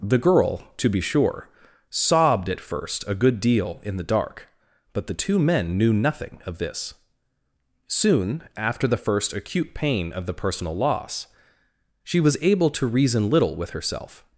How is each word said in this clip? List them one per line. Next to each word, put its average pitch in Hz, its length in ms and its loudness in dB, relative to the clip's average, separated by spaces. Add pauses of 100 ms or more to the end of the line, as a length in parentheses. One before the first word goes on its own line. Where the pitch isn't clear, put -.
The 107 160 2
girl, 120 600 2
to - 120 2
be 95 120 2
sure, - 480 0 (400)
sobbed 135 600 2
at 90 100 -4
first - 480 -8
a 101 80 -2
good 120 240 2
deal 104 440 0
in 95 140 -6
the 90 60 -6
dark - 440 -2 (460)
but 104 140 -4
the 92 60 -6
two 196 280 0
men 123 380 0
knew 110 160 4
nothing 113 520 -2
of 87 120 -8
this. - 380 -8 (920)
Soon, 139 560 0 (120)
after 113 320 -2
the 117 100 2
first - 360 -2
acute - 400 -4
pain 90 400 -2
of 92 120 -8
the 90 80 -4
personal 87 420 -4
loss, - 520 -4 (760)
she - 160 0
was 147 220 4
able 175 300 4
to - 160 -2
reason 117 420 2
little 113 260 2
with 85 160 -6
herself. - 540 -10 (120)